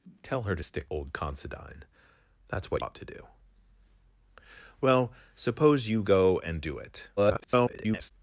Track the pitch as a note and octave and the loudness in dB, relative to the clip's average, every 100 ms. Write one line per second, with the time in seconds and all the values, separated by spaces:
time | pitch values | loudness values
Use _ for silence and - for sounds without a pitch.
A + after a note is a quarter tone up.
0 | - _ - C3 G2+ E2 D#2+ - - D2+ | -20 _ -6 -6 -4 -4 -4 -8 -8 -8
1 | C#2 - D2+ C#2 - - C2+ - - _ | -8 -6 -6 -8 -12 -14 -16 -20 -20 _
2 | _ _ _ _ _ - - - - - | _ _ _ _ _ -8 -4 -4 -4 -10
3 | - - - _ _ _ _ _ _ _ | -16 -16 -20 _ _ _ _ _ _ _
4 | _ _ _ - - - - _ C3 B2+ | _ _ _ -20 -20 -20 -20 _ 2 4
5 | A#2+ - - - - A#2+ D3+ C#3+ A2+ A2 | 2 -8 -20 -6 -6 4 6 6 2 0
6 | G2 F#2+ F#2 F2+ E2 E2 D2+ B1+ C2 - | 4 6 6 4 -2 -6 -6 -10 -12 -16
7 | - - G#2 - - B2 A#2+ - A2 A2 | -8 2 2 2 0 2 2 -2 -4 -4
8 | - _ | -6 _